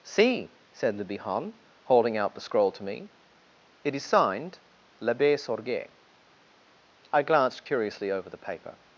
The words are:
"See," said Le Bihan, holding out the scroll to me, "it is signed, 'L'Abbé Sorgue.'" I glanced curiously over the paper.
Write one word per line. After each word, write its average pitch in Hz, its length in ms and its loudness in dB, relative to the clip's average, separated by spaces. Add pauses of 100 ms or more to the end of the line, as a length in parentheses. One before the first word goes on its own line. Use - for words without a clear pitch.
"See," 220 480 2 (220)
said 110 240 -2
Le 101 80 -6
Bihan, 104 480 -4 (300)
holding 117 340 4
out 101 180 -2
the - 60 -12
scroll 101 320 2
to - 100 -14
me, 113 260 -10 (760)
"it 139 120 -4
is 139 80 -8
signed, 151 560 0 (400)
'L'Abbé 139 400 2
Sorgue.'" 113 480 -6 (1300)
I 147 100 4
glanced 135 420 2
curiously 107 480 -2
over 95 180 -4
the 87 80 -14
paper. - 420 -12 (200)